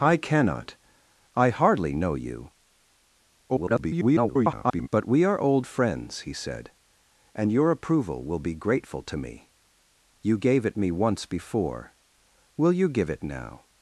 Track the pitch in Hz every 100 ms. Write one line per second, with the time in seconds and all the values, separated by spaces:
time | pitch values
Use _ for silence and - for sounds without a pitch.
0 | 143 170 - 151 110 62 - - _ _
1 | _ _ _ - 127 113 180 165 80 71
2 | 90 71 60 58 62 _ _ _ _ _
3 | _ _ _ _ _ 131 87 - 82 170
4 | 113 147 117 135 123 - 127 98 - 107
5 | 101 135 185 208 139 135 127 - 120 123
6 | 113 - - - - 58 60 _ _ _
7 | _ _ _ - 107 117 160 156 - 160
8 | 98 64 65 85 85 80 101 131 - 67
9 | - 76 62 57 _ _ _ _ _ _
10 | _ _ 101 110 123 131 110 104 95 85
11 | 110 98 - 87 - 117 80 58 58 _
12 | _ _ _ _ _ - 165 180 185 120
13 | 80 76 78 67 57 62 _ _